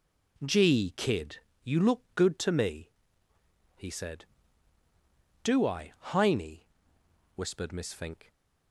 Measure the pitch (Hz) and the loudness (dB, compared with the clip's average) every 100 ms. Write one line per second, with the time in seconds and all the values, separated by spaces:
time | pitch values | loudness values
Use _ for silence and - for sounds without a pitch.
0 | _ _ _ _ 139 202 190 127 95 - | _ _ _ _ 0 4 6 4 0 -4
1 | - 104 76 - _ _ 123 156 208 247 | -2 -2 -4 -16 _ _ -4 2 2 0
2 | _ - 185 - - 160 101 78 - _ | _ 2 2 2 -2 0 0 -4 -18 _
3 | _ _ _ _ _ _ _ _ 92 - | _ _ _ _ _ _ _ _ -12 -10
4 | 87 80 - _ _ _ _ _ _ _ | -10 -12 -20 _ _ _ _ _ _ _
5 | _ _ _ _ - 262 151 87 78 _ | _ _ _ _ 0 2 2 -4 -12 _
6 | - 180 208 131 78 78 _ _ _ _ | -4 2 4 2 -4 -14 _ _ _ _
7 | _ _ _ - 90 - 87 90 85 - | _ _ _ -10 -8 -6 -8 -8 -10 -10
8 | 82 80 - _ _ _ _ | -12 -12 -20 _ _ _ _